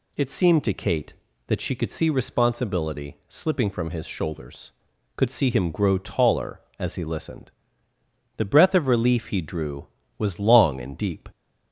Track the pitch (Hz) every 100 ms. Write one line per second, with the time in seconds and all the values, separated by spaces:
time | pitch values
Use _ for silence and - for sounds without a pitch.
0 | _ - 135 - 175 165 120 92 104 82
1 | - - _ _ _ 107 - 131 117 -
2 | 160 139 - - 120 117 110 90 78 73
3 | 71 - _ - 160 143 104 - 82 85
4 | 78 - 82 76 64 - - _ _ _
5 | _ - 127 - 131 110 87 78 101 95
6 | - - 123 78 55 - _ _ 90 -
7 | 78 80 - 58 - _ _ _ _ _
8 | _ _ _ - 101 139 185 180 139 120
9 | 120 120 - 98 80 87 76 71 - _
10 | _ _ 107 90 101 120 85 65 64 73
11 | 104 80 - _ _ _ _